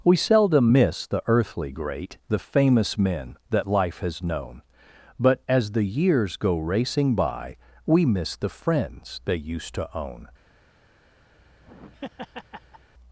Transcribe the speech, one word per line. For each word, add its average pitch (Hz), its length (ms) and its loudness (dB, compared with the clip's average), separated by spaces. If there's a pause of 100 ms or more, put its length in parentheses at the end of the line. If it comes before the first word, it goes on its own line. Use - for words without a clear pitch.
We 180 120 8
seldom 165 580 4
miss 117 380 4
the 95 180 -4
earthly 104 460 0
great 73 460 -8 (100)
the 107 100 0
famous 131 580 2
men 90 400 -2 (140)
that 98 160 0
life 98 320 -2
has 87 240 -6
known 69 400 -6 (560)
But, 127 300 2
as 123 240 0
the 110 100 0
years 117 540 0
go 90 220 0
racing 113 580 0
by, 64 400 -4 (280)
we 170 220 4
miss 95 300 -2
the 101 120 -6
friends 107 760 -6
they 92 100 -2
used 80 400 -8
to 85 220 -6
own. 64 320 -10 (2750)